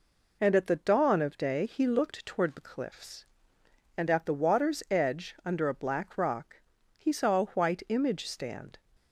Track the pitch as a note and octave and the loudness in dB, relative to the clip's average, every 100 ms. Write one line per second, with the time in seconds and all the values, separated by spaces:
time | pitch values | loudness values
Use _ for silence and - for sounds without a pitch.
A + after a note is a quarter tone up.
0 | _ _ _ _ G3+ F#3+ F#3 E3+ - A3 | _ _ _ _ 4 4 2 -2 2 4
1 | D4 F#3 D3 - C#3 C3+ G#3+ - C4 A#3+ | 4 4 0 -2 -2 -2 -4 0 0 2
2 | D4+ - - - E3+ - - - A#2+ - | -2 -6 -10 -2 -2 -2 -14 -10 -10 -12
3 | - - - _ _ _ _ _ _ - | -18 -18 -20 _ _ _ _ _ _ -4
4 | E3 E3 E3 C#3+ D#3 A3 D4 D4 - F#3 | 2 2 2 0 2 2 2 -4 -2 0
5 | C#3 D3 - - E3+ F3 D3 C3+ C3 C#3 | 0 -2 -12 -10 -4 -2 -2 -2 -4 -4
6 | - - E3 A#2 - - _ _ _ _ | -6 -4 -2 -2 -10 -20 _ _ _ _
7 | D#4 D4 A#3 F#3+ - - E3+ F3+ - A#3 | -4 0 2 2 0 0 0 -2 -4 -2
8 | C#4 F3 - - B2 G#2 - - _ _ | 0 -2 -8 -10 -10 -10 -16 -20 _ _
9 | _ | _